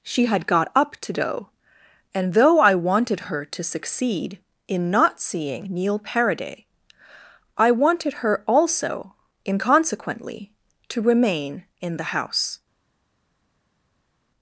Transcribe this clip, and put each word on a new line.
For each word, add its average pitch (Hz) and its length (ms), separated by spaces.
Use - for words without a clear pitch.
She - 220
had 208 220
got 165 280
up 285 260
to - 120
do, - 340
and 185 200
though 302 260
I 208 160
wanted 185 460
her 147 240
to - 180
succeed 175 760
in 175 240
not 233 280
seeing 156 500
Neil 196 300
Paraday 208 680
I 240 140
wanted 302 420
her 214 320
also, - 680
inconsequently, 202 1080
to - 140
remain 180 640
in 170 160
the 160 180
house. - 460